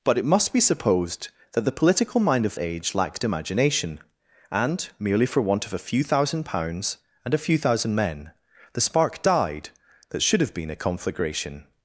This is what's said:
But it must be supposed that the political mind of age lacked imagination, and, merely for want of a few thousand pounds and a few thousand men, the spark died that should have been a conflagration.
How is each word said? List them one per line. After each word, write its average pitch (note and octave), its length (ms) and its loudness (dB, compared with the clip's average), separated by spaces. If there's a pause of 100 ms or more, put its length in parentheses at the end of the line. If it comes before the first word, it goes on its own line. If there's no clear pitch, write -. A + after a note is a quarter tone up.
But A#2+ 140 4
it G#2+ 80 0
must F3+ 260 2
be B3+ 80 2
supposed F#2 680 0 (240)
that A2+ 120 0
the B2 60 2
political F#3+ 480 2
mind C3+ 260 2
of G#2 140 -2
age E2+ 360 -4
lacked F#2 280 -2
imagination, F#2+ 760 0 (500)
and, B2+ 380 -2 (120)
merely G#2 260 2
for B2+ 160 0
want G2+ 240 0
of - 80 -8
a - 120 -8
few C3 180 -2
thousand D3 400 0
pounds E2+ 540 -4 (260)
and B2+ 100 0
a D3+ 100 -2
few D#3+ 140 2
thousand A#2 360 0
men, D#2+ 380 -2 (420)
the A#2 80 -2
spark - 400 0
died G2 480 0 (400)
that D2 120 -4
should F#3+ 200 2
have B2+ 120 0
been D#2+ 160 -6
a D2 60 -6
conflagration. D#2 920 -4 (180)